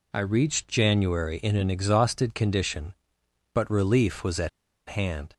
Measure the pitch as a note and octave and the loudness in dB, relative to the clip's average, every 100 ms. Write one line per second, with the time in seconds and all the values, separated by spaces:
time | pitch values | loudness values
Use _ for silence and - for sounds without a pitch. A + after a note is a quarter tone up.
0 | _ G#2+ G2 A2 D3+ - - - G#2+ G#2 | _ -4 0 2 2 -2 -2 2 4 4
1 | F#2 E2+ D#2 E2 G#2+ G#2 F#2+ F#2 G2 G#2+ | 2 0 -2 -4 0 0 0 -2 2 4
2 | B2 - B2 - G#2+ G2 F2+ - D#2+ - | 2 0 -4 0 0 0 -2 -6 -12 -16
3 | _ _ _ _ _ A#2 G#2+ G#2 F#2+ B2+ | _ _ _ _ _ -4 0 0 2 2
4 | A2 - F#2+ F2 E2 _ _ _ - - | 2 -2 -6 -4 -6 _ _ _ -10 -6
5 | F#2+ D#2 C#2 | -4 -6 -10